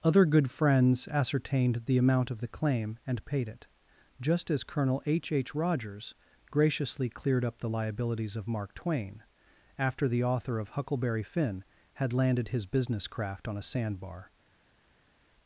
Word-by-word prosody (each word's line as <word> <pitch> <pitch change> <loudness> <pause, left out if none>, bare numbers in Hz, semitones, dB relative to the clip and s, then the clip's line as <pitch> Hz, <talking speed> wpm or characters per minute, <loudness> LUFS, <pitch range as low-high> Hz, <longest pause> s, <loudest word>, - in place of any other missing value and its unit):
Other 185 +4 +8
good 150 -4 +5
friends 130 -3 +4
ascertained 130 -4 +1
the 130 0 +4
amount 130 0 +4
of 120 - -6
the 120 - -5
claim 115 -7 -1
and 125 -5 -3
paid 135 -4 -2
it, 110 - -14 0.5
just 165 +8 +1
as 145 -7 +1
Colonel 135 0 0
H 155 +3 0
H 140 -1 -1
Rogers 125 - -3 0.4
graciously 145 -4 +2
cleared 125 +1 0
up 115 -1 -3
the 115 - -4
liabilities 110 0 -2
of 110 -2 -7
Mark 105 -3 -4
Twain, 115 - -4 0.6
after 135 +1 +1
the 120 0 +1
author 125 -1 0
of 105 -1 -6
"Huckleberry 125 -5 -2
Finn" 100 - -2 0.3
had 130 -3 -1
landed 125 -3 +2
his 115 0 -2
business 120 -1 -1
craft 100 -3 -6
on 105 -2 -5
a - - -7
sandbar. 95 -6 -4
125 Hz, 155 wpm, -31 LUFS, 110-140 Hz, 0.6 s, Other